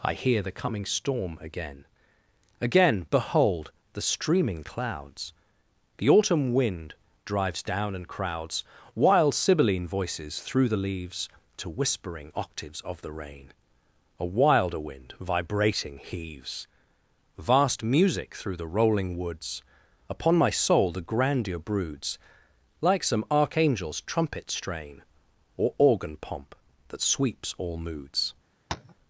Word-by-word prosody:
I - - 0
hear 125 -5 +2
the 95 -1 -6
coming 100 +1 -5
storm 95 - -2
again; 80 -4 -9 0.8
Again 120 - +5
behold 80 -3 +2 0.2
the - - -8
streaming 140 - +1
clouds; 70 0 -7 0.6
The - - -1
autumn 155 - +6
wind 95 - 0 0.3
drives 95 -4 -1
down 105 -1 -3
and 90 -2 -9
crowds 85 -5 -4 0.3
Wild 145 -3 +6
sibylline 105 - +4
voices 85 -3 -4
through 130 -2 +1
the 110 -2 0
leaves, 95 -2 -4 0.3
To - - -7
whispering 80 -3 -2
octaves - - -7
of - - -9
the - - -9
rain: 70 -3 -13 0.7
A 90 - -5
wilder 90 - +4
wind, 70 -4 -12
vibrating, 90 -3 0
heaves 80 -6 -9 0.7
Vast 130 -1 +3
music 155 - +2
through 95 -4 -6
the 85 -1 -8
rolling 100 -2 +1
woods 85 -3 -5 0.5
Upon 165 +1 +2
my 155 -9 +5
soul 95 -2 +4
the 95 - -6
grandeur 115 -2 0
broods, 85 -5 -4 0.6
Like 185 +4 +3
some 110 -3 +1
archangel's 150 - +2
trumpet 165 -2 -3
strain, 75 -6 -6 0.6
Or - - +1
organ 75 - +4
pomp 70 -2 -11 0.3
that - - -7
sweeps - - +2
all 85 -2 -5
moods. 80 -4 -3
95 Hz, 120 wpm, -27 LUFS, 80-120 Hz, 0.8 s, autumn